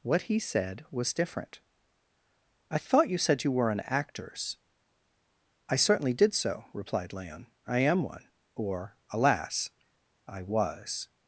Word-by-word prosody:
What 175 - +2
he 220 -1 0
said 95 - -3
was 125 -1 0
different. 170 +1 -4 1.1
"I - - 0
thought 305 +5 +4
you 180 - 0
said 150 -7 +3
you 140 - +2
were 125 -3 +2
an 105 -2 -1
actors?" 140 +2 -4 1.1
"I - - +2
certainly 135 -4 +5
did 205 - +5
so," - - -1
replied 90 -1 -5
Léon. 95 +3 -11 0.2
"I 125 0 +1
am 160 +7 +4
one, - - -11 0.3
or, 95 -4 -5
alas! - - +2 0.6
I 95 -1 -10
was." 105 +1 -2
125 Hz, 140 wpm, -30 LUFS, -, 1.1 s, certainly